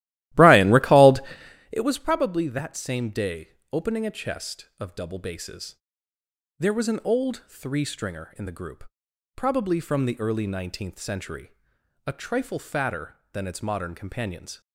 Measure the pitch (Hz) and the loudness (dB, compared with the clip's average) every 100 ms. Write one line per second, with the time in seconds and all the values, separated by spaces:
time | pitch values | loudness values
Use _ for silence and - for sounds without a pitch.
0 | _ _ _ - 170 117 95 123 - 143 | _ _ _ 8 10 10 8 6 8 10
1 | 139 131 - - - - _ 220 240 262 | 10 8 -6 -20 -20 -20 _ -4 -4 -4
2 | - 320 254 175 165 120 151 - - 123 | -2 -2 0 -2 -4 -6 -10 -12 -6 -6
3 | 117 104 98 82 78 _ _ 151 220 220 | -4 -4 -4 -4 -12 _ _ -4 -4 -4
4 | 220 - - - - - - _ 92 - | -6 -8 -10 -8 -10 -14 -20 _ -12 -10
5 | 85 92 92 85 - - - - _ _ | -10 -8 -10 -12 -14 -14 -16 -18 _ _
6 | _ _ _ _ _ _ 180 214 226 220 | _ _ _ _ _ _ -2 -2 -2 -4
7 | - 240 262 - _ - 131 147 143 - | -2 -2 -2 -8 _ -14 -6 -4 -4 -6
8 | 101 82 80 - 98 85 85 - - _ | -8 -8 -14 -12 -12 -10 -12 -12 -20 _
9 | _ _ _ - 269 269 190 170 - 143 | _ _ _ -6 -2 -2 -2 -4 -2 -2
10 | 127 117 110 110 104 95 92 - 92 - | -2 -2 -2 -2 -4 -6 -8 -8 -10 -10
11 | - 98 - 80 - _ _ _ _ _ | -8 -8 -8 -14 -16 _ _ _ _ _
12 | - - - 247 254 170 - 147 131 85 | -12 -12 -6 -6 -4 -10 -6 -4 -4 -6
13 | 73 _ _ 101 95 90 107 104 87 85 | -12 _ _ -8 -8 -8 -6 -6 -8 -10
14 | 95 - 107 85 - - _ | -12 -8 -8 -10 -16 -20 _